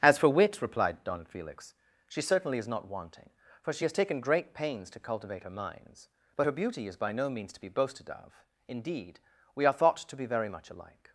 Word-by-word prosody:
As 145 -1 +12
for 155 +1 +8
wit, 205 +7 +6
replied - - 0
Don - - -5
Felix, - - -13 0.3
she - - -3
certainly 185 -9 +2
is 115 - -4
not 110 -4 -4
wanting, 95 -4 -11 0.3
for 160 - -2
she 155 +2 -2
has 160 - +3
taken 195 -6 +1
great 155 +7 +2
pains 140 - -4
to - - -15
cultivate 105 -5 -6
her - - -11
minds. 100 -1 -10 0.3
But 145 +1 +4
her 145 - +3
beauty 195 - -3
is 95 -3 -10
by 105 +1 -1
no 135 +4 0
means 105 -8 -7
to - - -17
be 95 - -11
boasted 135 +6 -1
of; - - -13 0.3
indeed, 120 - -7 0.4
we 145 - 0
are 140 - +9
thought 165 +4 +6
to 165 -3 -11
be 130 - -4
very 115 -3 0
much 100 - -13
alike. - - -17
135 Hz, 220 wpm, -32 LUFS, 105-155 Hz, 0.4 s, As